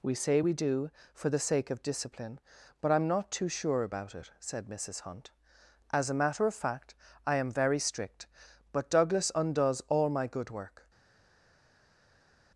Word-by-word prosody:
"We 130 -1 0
say 145 +4 +4
we 170 +3 +3
do, 145 -1 0 0.2
for 150 - -2
the 150 -1 +1
sake 140 -3 +1
of 130 -1 -5
discipline, 135 -3 -5 0.4
but 155 - +2
I'm 155 +1 +5
not 195 +4 0
too 185 - -1
sure 145 -6 0
about 100 -2 -7
it," - - -13
said - - -7
Missus - - -6
Hunt. - - -14 0.6
"As 140 -1 +2
a 140 +1 0
matter 150 +9 +3
of 220 - -1
fact, 130 - -5 0.3
I 145 - +4
am 130 -2 0
very 135 +3 +3
strict, 140 - -3 0.4
but 140 -1 -2
Douglas 170 +3 +5
undoes 150 -5 +2
all 150 0 +4
my 135 -3 0
good 125 -1 -6
work. 100 -3 -11
145 Hz, 165 wpm, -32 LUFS, 130-155 Hz, 0.6 s, I'm